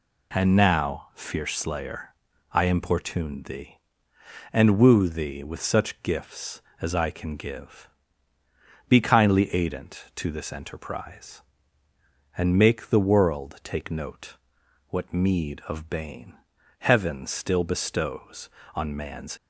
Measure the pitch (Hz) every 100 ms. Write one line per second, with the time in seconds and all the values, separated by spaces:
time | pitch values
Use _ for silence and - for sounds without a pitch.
0 | _ _ _ 95 95 95 101 80 71 71
1 | - - - 80 73 - 80 73 67 -
2 | - _ _ _ _ 87 90 90 - 85
3 | - 90 78 69 69 67 69 _ _ _
4 | _ _ - - - 113 110 101 127 113
5 | 92 80 76 69 71 82 - 110 104 -
6 | - 78 - - - - _ _ 85 87
7 | 80 - 80 76 - 65 71 - - _
8 | _ _ _ _ _ _ _ _ _ 127
9 | - 117 107 98 98 92 85 67 - -
10 | - - 85 78 - 71 76 - - -
11 | 85 - - - _ _ _ _ _ _
12 | _ _ _ - 90 92 110 113 - 107
13 | 95 104 90 73 69 - - 80 - 80
14 | 69 - - - _ _ _ _ _ 90
15 | - 90 95 92 76 71 - 80 78 80
16 | 78 69 - - _ _ _ _ - 120
17 | 90 67 67 - - 90 85 90 - -
18 | 76 65 - - - _ - - 78 73
19 | 73 - - -